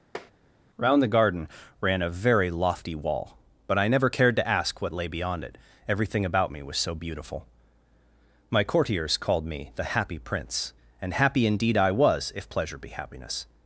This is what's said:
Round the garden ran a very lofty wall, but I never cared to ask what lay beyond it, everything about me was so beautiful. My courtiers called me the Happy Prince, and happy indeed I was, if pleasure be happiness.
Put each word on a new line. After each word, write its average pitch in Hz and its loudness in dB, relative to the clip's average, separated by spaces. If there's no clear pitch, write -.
Round 135 4
the 123 4
garden 101 2
ran 95 2
a 85 0
very 95 2
lofty 87 -2
wall, 73 -6
but 98 2
I 101 2
never 127 4
cared 123 4
to 110 0
ask 98 -2
what 85 -4
lay 87 -4
beyond 85 -4
it, - -14
everything 104 0
about 92 0
me 73 -12
was 69 -8
so 85 -2
beautiful. 76 -10
My 107 2
courtiers 101 0
called 85 0
me 73 -8
the 87 -4
Happy 92 -2
Prince, - -8
and 92 -6
happy 131 2
indeed 107 2
I 95 4
was, 101 2
if - -10
pleasure 80 -6
be 69 -14
happiness. 65 -12